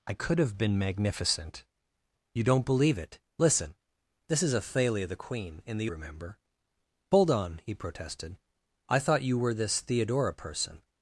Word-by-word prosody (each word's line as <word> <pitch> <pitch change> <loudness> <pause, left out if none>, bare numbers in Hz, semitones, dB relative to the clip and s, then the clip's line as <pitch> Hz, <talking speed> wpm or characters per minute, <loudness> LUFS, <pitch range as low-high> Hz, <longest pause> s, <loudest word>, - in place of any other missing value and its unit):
"I 100 - -5
could 170 - -1
have 125 -12 +1
been 105 -2 +1
magnificent. 100 +1 -1 0.7
You 115 - -1
don't 130 0 +4
believe 135 +4 +3
it. - - -12 0.2
Listen. 130 - +4 0.5
This 160 +1 +2
is 155 -7 +2
Athalia 115 -3 0
the 95 - -8
queen 95 - -9
in 115 -2 -7
the 110 +1 -3
Remember." 85 +3 -11 0.7
"Hold 190 -3 +7
on," 90 - -1
he - - -7
protested. 85 +4 -10 0.5
"I 125 - +5
thought 145 +1 +3
you 130 -1 0
were 120 -1 +1
this 110 -2 0
Theodora 120 +2 0
person." - - -5
115 Hz, 160 wpm, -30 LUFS, 95-130 Hz, 0.7 s, Hold